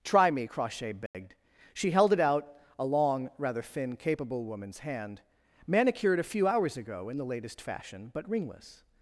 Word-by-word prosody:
"Try 190 -4 +7
me," 130 -6 -2
Crawshay 110 0 -4
begged. 95 -1 -13 0.4
She 190 - 0
held 200 +4 +7
it 210 - +6
out 145 0 +2 0.2
a - - -2
long, 135 -2 +2
rather 125 -5 -2
thin, 130 -3 -6
capable 135 -5 -2
woman's 100 -3 -10
hand, 105 -9 -8 0.4
manicured 215 -1 +4
a 170 - +1
few 190 +2 +2
hours 195 - +2
ago 105 -3 -9
in 135 - -6
the 140 - -4
latest 120 -2 -7
fashion, 100 +4 -10
but 155 +5 -7
ringless. 200 - -6
140 Hz, 175 wpm, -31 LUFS, 115-175 Hz, 0.4 s, Try